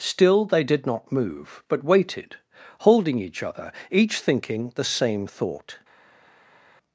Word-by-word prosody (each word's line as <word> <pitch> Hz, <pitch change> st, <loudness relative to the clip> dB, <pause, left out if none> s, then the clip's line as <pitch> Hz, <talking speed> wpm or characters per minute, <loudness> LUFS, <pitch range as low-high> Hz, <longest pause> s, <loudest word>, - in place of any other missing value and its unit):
Still 195 Hz, +3 st, +4 dB
they 190 Hz, -5 st, +2 dB
did 150 Hz, -1 st, -1 dB
not 115 Hz, -3 st, -5 dB
move, 95 Hz, -, -5 dB
but -, -, -2 dB
waited, 185 Hz, +4 st, +1 dB, 0.4 s
holding 205 Hz, -, +5 dB
each 90 Hz, -6 st, -8 dB
other, -, -, -10 dB, 0.2 s
each 210 Hz, +3 st, +3 dB
thinking 120 Hz, -5 st, -2 dB
the 140 Hz, -, -4 dB
same 105 Hz, -7 st, -1 dB
thought. -, -, -9 dB
140 Hz, 130 wpm, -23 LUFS, 115-190 Hz, 0.4 s, holding